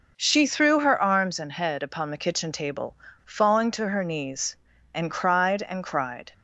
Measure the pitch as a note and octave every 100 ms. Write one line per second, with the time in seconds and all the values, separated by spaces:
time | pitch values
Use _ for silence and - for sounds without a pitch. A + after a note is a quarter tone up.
0 | _ - - D4+ C#4 - D4+ D4+ D4 B3
1 | G3 F#3+ F#3+ E3+ D3 C#3+ E3+ C#3+ C#3+ E3
2 | D3+ D3 F3 E3+ E3 - D3 C#3 A#2+ _
3 | - - - - G#3 A3 A3+ A3 G#3 G3+
4 | F3+ D#3 C3+ C3+ - - _ _ _ -
5 | E3 - F#3 F3+ F#3 G3+ - F#3 F3+ D3+
6 | B2+ B2 - _